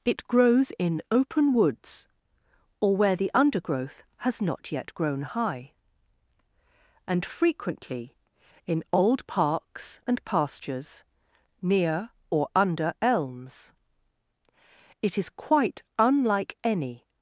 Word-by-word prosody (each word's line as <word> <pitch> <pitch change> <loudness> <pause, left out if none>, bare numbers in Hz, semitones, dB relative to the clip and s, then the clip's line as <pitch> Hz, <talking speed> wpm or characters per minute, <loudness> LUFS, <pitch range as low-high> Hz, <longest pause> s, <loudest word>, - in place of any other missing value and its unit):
It 240 - -1
grows 245 +2 +5
in 170 -3 -1
open 270 +4 +3
woods 235 -4 +1 0.7
or 200 -2 +3
where 195 -3 +3
the 195 - -1
undergrowth 170 - +1 0.2
has 250 -3 -1
not 170 -4 -3
yet 135 -4 -6
grown 145 -4 -2
high, 160 - -4 1.3
and 180 0 -1
frequently 165 - -3 0.5
in 165 -2 -1
old 220 +8 +3
parks - - -2
and 245 0 0
pastures 145 -5 -3 0.6
near 185 +2 +1 0.2
or 150 -3 +1
under 170 -4 +2
elms. 130 - -1 1.3
It 205 -1 0
is 195 - 0
quite 295 -8 +1 0.2
unlike 220 -4 +3
any 140 - -3
190 Hz, 105 wpm, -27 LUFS, 155-235 Hz, 1.3 s, grows